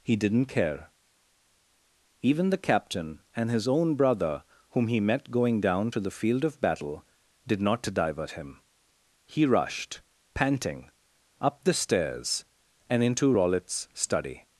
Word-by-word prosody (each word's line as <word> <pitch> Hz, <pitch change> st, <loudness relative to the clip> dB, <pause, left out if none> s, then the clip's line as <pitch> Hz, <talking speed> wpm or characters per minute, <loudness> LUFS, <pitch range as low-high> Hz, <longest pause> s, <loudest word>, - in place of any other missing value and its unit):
He 115 Hz, -, +2 dB
didn't 110 Hz, +4 st, +2 dB
care. -, -, -2 dB, 1.3 s
Even 180 Hz, +6 st, +3 dB
the 190 Hz, -, -1 dB
captain 80 Hz, -3 st, -1 dB, 0.2 s
and 115 Hz, 0 st, -1 dB
his 115 Hz, +1 st, 0 dB
own 155 Hz, +3 st, +3 dB
brother, 125 Hz, -, +2 dB, 0.3 s
whom 120 Hz, -3 st, +1 dB
he 115 Hz, -1 st, +1 dB
met 110 Hz, +7 st, 0 dB
going 120 Hz, -2 st, +2 dB
down 100 Hz, +4 st, +1 dB
to 115 Hz, -, -3 dB
the 95 Hz, -2 st, -4 dB
field 120 Hz, +5 st, 0 dB
of 155 Hz, -2 st, -2 dB
battle, 75 Hz, 0 st, -2 dB, 0.4 s
did 105 Hz, -3 st, 0 dB
not 105 Hz, +4 st, +1 dB
divert 80 Hz, -7 st, -2 dB
him. 70 Hz, -1 st, -13 dB, 0.6 s
He 155 Hz, -, +2 dB
rushed 125 Hz, -5 st, 0 dB, 0.3 s
panting 120 Hz, -, -1 dB, 0.5 s
up -, -, 0 dB
the -, -, +4 dB
stairs -, -, 0 dB, 0.5 s
and 120 Hz, -1 st, +3 dB
into 125 Hz, +3 st, +4 dB
Rollitt's 90 Hz, -3 st, +1 dB
study. 65 Hz, -, -3 dB
115 Hz, 140 wpm, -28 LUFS, 95-130 Hz, 1.3 s, the